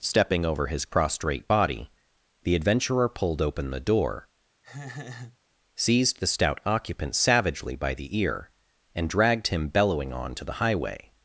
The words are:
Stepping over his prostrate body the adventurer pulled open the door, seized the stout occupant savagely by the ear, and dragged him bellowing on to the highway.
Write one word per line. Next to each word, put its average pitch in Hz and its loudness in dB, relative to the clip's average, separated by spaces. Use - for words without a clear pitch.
Stepping 90 2
over 76 0
his 73 -4
prostrate 76 -2
body 80 2
the 87 4
adventurer 117 2
pulled 80 0
open 71 -2
the 65 -6
door, 76 0
seized 123 2
the - -2
stout 76 0
occupant 98 -4
savagely 92 2
by 67 -4
the 69 -6
ear, 90 -2
and 82 -2
dragged 110 2
him 78 -2
bellowing 76 2
on 62 -6
to - -12
the - -8
highway. 92 -2